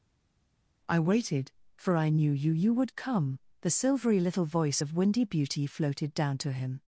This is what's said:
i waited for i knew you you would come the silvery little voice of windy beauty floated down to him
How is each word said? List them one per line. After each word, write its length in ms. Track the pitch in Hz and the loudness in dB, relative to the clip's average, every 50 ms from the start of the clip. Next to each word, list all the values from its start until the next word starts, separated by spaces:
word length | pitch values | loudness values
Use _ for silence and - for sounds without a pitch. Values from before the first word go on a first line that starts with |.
| _ _ _ _ _ _ _ _ _ _ _ _ _ _ _ _ _ | _ _ _ _ _ _ _ _ _ _ _ _ _ _ _ _ _
i 120 | - 170 170 | -2 0 0
waited 520 | 156 170 202 240 233 - 156 135 135 - _ - - - _ | 2 2 2 0 0 -2 -4 -4 -4 -6 _ -20 -20 -20 _
for 200 | - - 190 175 | -6 0 0 2
i 140 | 160 156 156 | 2 4 2
knew 240 | 156 156 151 147 143 | 4 4 4 2 2
you 180 | 135 147 160 | 0 0 0
you 220 | 160 160 185 220 233 | 0 2 2 2 2
would 240 | 240 262 233 _ | 2 0 -2 _
come 420 | - - 277 254 196 143 135 135 - - - - _ | -10 -6 -2 -2 0 0 -2 -4 -8 -12 -20 -20 _
the 80 | - 180 | -4 -4
silvery 500 | - - - 262 277 254 240 240 214 190 | -2 0 0 0 0 2 2 2 2 2
little 260 | 175 180 170 190 175 | 2 0 0 0 -2
voice 380 | 156 165 165 160 147 139 - | 0 0 0 0 0 0 -2
of 140 | 156 143 160 | -4 -2 0
windy 300 | 175 190 202 208 240 247 | 0 2 2 2 0 0
beauty 420 | - - 156 143 135 - 147 143 | 0 0 -2 0 0 -2 -4 -4
floated 480 | 143 - - 160 143 139 - 156 143 - | -4 -2 -2 -2 -2 0 -2 -6 -4 -2
down 240 | 165 151 143 139 131 | -2 -2 -2 -2 -4
to 140 | - 143 131 | -4 -6 -4
him 280 | 131 131 131 131 135 _ _ _ | -4 -4 -6 -6 -8 _ _ _